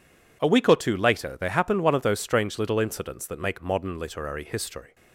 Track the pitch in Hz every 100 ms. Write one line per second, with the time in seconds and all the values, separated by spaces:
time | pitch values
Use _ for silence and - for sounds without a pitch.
0 | _ _ _ _ 151 233 226 156 - 98
1 | 113 107 71 67 90 123 190 202 160 139
2 | 110 104 - 117 104 - 107 110 110 -
3 | - 65 - 76 98 - 90 95 92 82
4 | 82 - 73 73 76 110 - - - _
5 | _